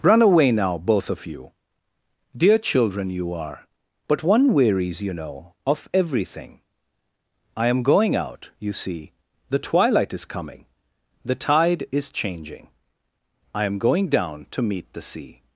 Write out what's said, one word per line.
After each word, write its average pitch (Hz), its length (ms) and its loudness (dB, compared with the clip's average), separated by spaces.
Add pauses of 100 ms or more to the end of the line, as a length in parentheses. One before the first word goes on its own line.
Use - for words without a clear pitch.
Run 220 200 6
away 165 280 6
now, 95 280 0
both 101 320 0
of - 160 -8
you. 67 240 -12 (840)
Dear 185 220 4
children 98 540 0
you 90 220 -4
are, 78 340 -8 (400)
but 151 160 0
one 233 280 4
wearies, 95 520 2
you 98 100 -4
know, 78 400 -10 (140)
of 147 260 -2
everything. 131 680 -4 (920)
I 117 120 0
am 123 160 0
going 170 320 4
out. 67 420 -6
You 104 160 -6
see, 85 380 -6 (400)
the 139 80 0
twilight 175 520 2
is 90 140 -6
coming. 80 400 -10 (580)
The 127 120 -4
tide 156 560 0
is 143 180 -2
changing. 80 600 -8 (840)
I 104 120 -2
am 101 120 -2
going 139 320 2
down 82 420 -2
to 127 120 -4
meet 101 300 -4
the 85 80 -8
sea." - 420 -10 (120)